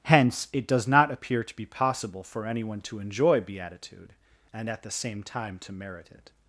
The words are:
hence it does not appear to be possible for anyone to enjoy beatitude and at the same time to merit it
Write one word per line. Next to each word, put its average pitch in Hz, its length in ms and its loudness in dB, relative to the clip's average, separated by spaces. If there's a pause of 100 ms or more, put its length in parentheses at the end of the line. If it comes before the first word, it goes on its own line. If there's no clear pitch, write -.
hence 139 480 6
it 135 160 -4
does 123 200 2
not 143 240 6
appear 120 320 -2
to - 120 -10
be 110 100 -8
possible 110 580 -2
for 107 220 -8
anyone 110 360 -4
to 107 180 -12
enjoy 104 400 2
beatitude 90 720 -12 (380)
and 110 180 -6
at 110 120 -8
the 107 80 -16
same 107 320 -8
time 104 380 -8
to - 120 -16
merit 95 400 -12
it - 180 -20 (180)